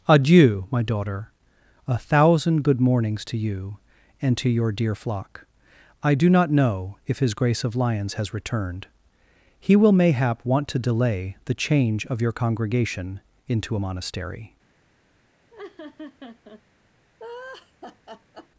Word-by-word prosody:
Adieu, 140 - +7
my 120 - 0
daughter, 105 -2 -5 0.6
a 130 - 0
thousand 155 +4 +3
good 135 -3 +2
mornings 115 -4 +1
to 115 - -7
you 100 -2 -7 0.4
and 130 -3 0
to 125 +2 -1
your 115 -1 0
dear 110 +1 -3
flock. 100 -2 -10 0.6
I 145 -1 +3
do 165 +6 +3
not 180 -2 +5
know 105 -10 0
if 135 - -4
his 125 -7 0
Grace 120 -2 -1
of 125 -3 -4
Lyons 115 -6 -2
has 110 -3 -6
returned: 100 -3 -7 0.7
he 195 - +4
will 210 +1 +7
mayhap 135 - +2
want 135 +4 0
to 140 - -3
delay 115 -6 -2
the 125 - -2
change 120 -8 0
of 130 -4 -5
your 115 0 0
congregation 110 -4 -3 0.3
into 115 -2 -3
a - - -4
monastery. 95 +1 -8
115 Hz, 125 wpm, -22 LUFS, 105-135 Hz, 0.7 s, Adieu